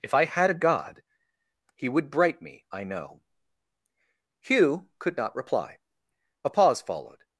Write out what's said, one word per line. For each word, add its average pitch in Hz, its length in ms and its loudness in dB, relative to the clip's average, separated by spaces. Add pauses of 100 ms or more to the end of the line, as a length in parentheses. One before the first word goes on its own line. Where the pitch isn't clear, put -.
if - 100 -4
I 147 120 4
had 180 260 0
a 185 40 -2
God, 160 480 -2 (720)
he 127 120 -6
would 139 220 -2
bright 160 320 0
me, 71 300 -20
I 98 120 -8
know." 92 380 -10 (1200)
Hugh 185 460 2 (100)
could - 180 -4
not 113 180 -4
reply. 120 440 -4 (640)
A 143 60 -2
pause 170 300 4
followed. 71 460 -10 (140)